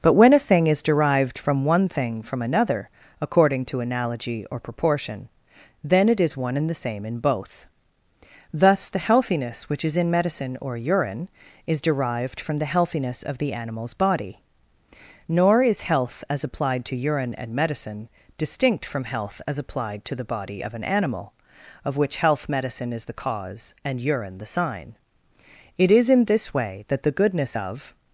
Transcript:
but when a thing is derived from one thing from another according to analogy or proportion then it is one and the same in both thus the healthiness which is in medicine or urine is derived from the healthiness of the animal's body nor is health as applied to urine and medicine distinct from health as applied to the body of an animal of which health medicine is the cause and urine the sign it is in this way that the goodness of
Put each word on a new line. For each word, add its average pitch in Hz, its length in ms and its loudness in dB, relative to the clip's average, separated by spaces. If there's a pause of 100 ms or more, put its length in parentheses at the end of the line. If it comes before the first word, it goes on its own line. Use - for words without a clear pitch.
but 165 120 6
when 233 200 10
a 285 60 6
thing 170 280 4
is 151 160 2
derived 143 540 2
from 139 260 0
one 170 240 2
thing 117 360 -4
from 123 180 -6
another 123 480 0 (320)
according 143 440 2
to 127 160 -4
analogy 120 680 -4
or 117 100 -8
proportion 120 720 -2 (540)
then 185 260 4
it 226 100 2
is 170 180 2
one 127 200 -2
and 156 120 -2
the 165 60 -4
same 104 300 -6
in 117 140 -6
both 117 480 -2 (840)
thus 190 380 4
the 180 160 -6
healthiness 170 640 0
which 147 160 -2
is 156 100 -2
in 175 140 2
medicine 170 500 -2
or 131 160 -6
urine 123 540 -2 (380)
is 160 140 0
derived 127 580 0
from 151 180 -4
the 147 80 -2
healthiness 139 560 0
of 135 160 -6
the 143 160 -4
animal's 117 400 -8
body 160 460 -2 (880)
nor 190 380 4
is 226 180 2
health 135 480 -2
as 143 140 -2
applied 127 400 -2
to 131 120 -4
urine 131 380 -2
and 113 180 -10
medicine 113 560 -4 (280)
distinct 202 480 0
from 135 180 -6
health 113 460 -6
as 139 100 -4
applied 110 460 -8
to 139 100 -6
the 120 100 -6
body 104 380 -6
of 110 140 -8
an 113 80 -8
animal 131 500 -4 (500)
of 139 140 -4
which 143 200 0
health 156 300 2
medicine 127 460 -2
is 117 120 -6
the - 80 -10
cause 104 600 -6 (100)
and 131 160 -4
urine 117 380 -2
the 104 80 -10
sign 117 480 -4 (880)
it 185 120 6
is 233 200 6
in 247 140 8
this 214 280 0
way 107 340 -4
that 135 140 0
the 151 100 2
goodness 180 460 0
of 104 400 -8 (180)